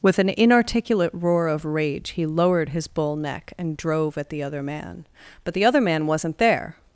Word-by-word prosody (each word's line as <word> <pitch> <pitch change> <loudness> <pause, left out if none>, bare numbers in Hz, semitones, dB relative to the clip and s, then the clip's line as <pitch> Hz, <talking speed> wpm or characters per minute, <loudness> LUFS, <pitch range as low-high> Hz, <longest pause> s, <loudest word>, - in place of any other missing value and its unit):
With 190 -2 +4
an 195 -1 +3
inarticulate 230 -3 +3
roar 175 -1 +1
of 155 0 -2
rage 155 -2 -3
he 170 - -3
lowered 170 0 +2
his 160 +1 -5
bull 150 -2 -3
neck 150 -2 -8
and 165 -4 -6
drove 155 -1 -2
at 145 0 -6
the 150 -2 -7
other 140 0 -6
man, 150 +3 -10 0.4
but 175 - -6
the 195 - +1
other 275 +4 +6
man 160 -8 +1
wasn't 155 0 -2
there! 225 -8 +2
165 Hz, 200 wpm, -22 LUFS, 150-180 Hz, 0.4 s, other